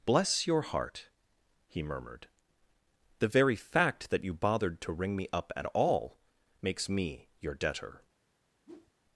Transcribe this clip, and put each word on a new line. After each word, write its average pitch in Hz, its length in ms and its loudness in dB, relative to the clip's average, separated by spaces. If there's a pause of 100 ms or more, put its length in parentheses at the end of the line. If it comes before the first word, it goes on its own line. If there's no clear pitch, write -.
"Bless - 440 2
your 160 160 2
heart," - 460 -6 (580)
he 82 160 -6
murmured. 64 440 -8 (920)
"The 113 80 4
very 131 280 6
fact - 540 0
that - 140 0
you 92 100 -2
bothered 101 480 0
to - 100 -6
ring 92 240 -2
me 95 160 -4
up - 240 -4
at - 200 -6
all 117 420 0 (420)
makes 95 300 -4
me 92 400 -2 (100)
your 73 140 -6
debtor. - 500 -4 (1120)